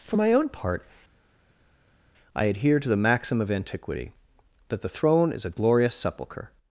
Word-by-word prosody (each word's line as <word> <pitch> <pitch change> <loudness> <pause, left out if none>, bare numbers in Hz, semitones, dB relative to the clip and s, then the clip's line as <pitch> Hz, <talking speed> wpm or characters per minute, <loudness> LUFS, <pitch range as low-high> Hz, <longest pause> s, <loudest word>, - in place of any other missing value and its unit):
For 215 - -2
my 215 +2 +4
own 290 +4 +4
part, 90 - -6 1.5
I 105 - 0
adhere 145 +9 +3
to 140 -3 -6
the 110 - +3
maxim 115 +2 +2
of 105 -1 -3
antiquity, 95 -10 -6 0.6
that - - -6
the - - -4
throne 160 0 +3
is - - -10
a 90 - -5
glorious 120 +5 +3
sepulchre." - - -7
120 Hz, 160 wpm, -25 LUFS, 105-155 Hz, 1.5 s, my